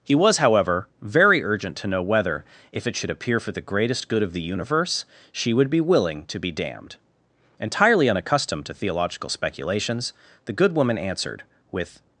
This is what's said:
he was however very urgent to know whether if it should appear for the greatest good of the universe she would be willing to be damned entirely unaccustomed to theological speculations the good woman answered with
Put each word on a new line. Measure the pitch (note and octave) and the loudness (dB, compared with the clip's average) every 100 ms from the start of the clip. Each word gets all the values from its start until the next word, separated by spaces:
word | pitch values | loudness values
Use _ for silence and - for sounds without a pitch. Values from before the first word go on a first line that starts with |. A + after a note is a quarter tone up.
he | - | 2
was | C#3+ G#3 - | 4 4 6
however | C#3 G#2+ F2 F2 - _ | 6 6 4 -2 -4 _
very | G#2+ C3+ G3+ F#3 | 0 4 6 6
urgent | F2 G#2 F#2+ C#2+ | 2 -2 -4 -6
to | G2+ | -4
know | F#2+ | -2
whether | F2+ A2 F#2 D2+ - - _ | 2 2 2 -4 -8 -20 _
if | - A#2 | -6 -6
it | |
should | - F2+ | -4 -6
appear | E2 - A#2 | -6 -2 -2
for | - | -2
the | F#2 | -10
greatest | - G2 A#2 B2+ - | -4 -2 0 -2 -2
good | A2 | 0
of | G2+ | 0
the | F2 | -2
universe | E2 F#2 A#2+ D#3 F3 - - - _ | -4 -6 -2 -2 -2 -6 -8 -20 _
she | - B2 | -6 0
would | A2+ C#3 | 2 4
be | E3 | 2
willing | D#3+ E3 F2 D2+ | 2 2 2 -4
to | - G2+ | -10 -8
be | F2+ | -6
damned | D#2 D#2 A1 - - _ _ _ _ _ _ | -6 -8 -8 -18 -20 _ _ _ _ _ _
entirely | A2 - - A3 C3 | -8 2 4 6 4
unaccustomed | F#2 - C#3+ - D#2 | 2 2 0 0 -6
to | D2 | -8
theological | C#2+ G2+ E2+ F2 - - | -6 -4 -2 -2 -4 -10
speculations | - D#2+ - D2 G2+ - A#2 B2 _ _ _ | -6 -6 -6 -4 -4 -2 -4 -6 _ _ _
the | - | -10
good | G#2+ F#3+ | 0 0
woman | D#3+ B2 E2 | 2 0 0
answered | F#2+ F2 - A1 - _ _ | -4 -6 -8 -10 -18 _ _
with | F#2 F2 - _ _ | -6 -6 -10 _ _